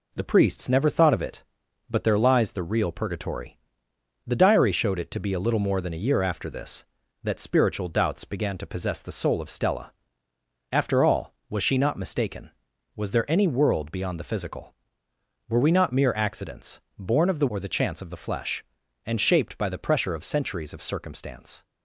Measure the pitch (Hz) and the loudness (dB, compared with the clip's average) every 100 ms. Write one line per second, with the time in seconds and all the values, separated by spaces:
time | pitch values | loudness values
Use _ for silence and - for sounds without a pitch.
0 | _ - - 202 110 - - 127 151 - | _ -8 4 6 6 2 2 2 2 4
1 | 160 104 69 - _ _ _ _ _ 113 | 4 4 -2 -8 _ _ _ _ _ 0
2 | 113 104 123 127 110 - 85 113 92 - | 2 4 4 4 2 -2 -2 0 0 -2
3 | 101 85 92 65 62 _ _ _ _ _ | -4 -4 -4 -6 -8 _ _ _ _ _
4 | _ _ - 120 185 214 117 90 110 90 | _ _ -4 4 6 6 4 2 -2 -2
5 | 80 104 98 92 104 113 101 95 87 82 | -4 -4 -2 0 0 0 0 0 -2 -4
6 | 113 120 95 82 80 65 53 - - _ | 0 0 0 -2 -8 -8 -4 -6 -6 _
7 | _ _ 104 98 - 170 107 - 90 92 | _ _ -4 -2 0 2 2 0 -2 0
8 | 85 - - 95 101 95 - 92 104 87 | 0 -2 -6 -4 -4 -6 -8 -4 -2 -4
9 | - - 156 98 78 - 104 65 - _ | -2 0 0 0 -2 0 0 -2 -8 _
10 | _ _ _ _ _ _ _ 139 - 127 | _ _ _ _ _ _ _ -2 2 2
11 | 156 76 - _ _ 104 - 131 139 - | 4 2 -4 _ _ -4 0 2 0 0
12 | 98 - 110 - - _ _ _ _ - | -2 -2 -2 -6 -14 _ _ _ _ -6
13 | 104 117 - 170 196 127 143 85 76 92 | 0 0 2 2 2 2 2 2 -2 -4
14 | 92 85 78 104 90 - - _ _ _ | -4 -4 -4 -4 -4 -10 -14 _ _ _
15 | _ _ _ _ - 117 143 180 185 127 | _ _ _ _ -2 2 4 4 2 2
16 | 135 - 104 - 87 62 - - _ - | 2 2 -2 -2 -8 -6 -6 -6 _ -12
17 | 92 123 180 156 135 104 92 - 120 80 | 0 2 2 2 0 -2 -4 -2 -2 -2
18 | 87 85 - 76 - - _ _ _ _ | -8 -10 -6 -6 -4 -8 _ _ _ _
19 | - 113 - 170 117 - 101 90 - 151 | -4 0 2 2 0 -4 -4 -2 0 0
20 | 95 80 - 147 - 90 78 78 - 95 | 0 -2 0 0 -2 -6 -8 -6 -4 -4
21 | 80 73 73 62 - - _ _ | -6 -8 -8 -10 -6 -6 _ _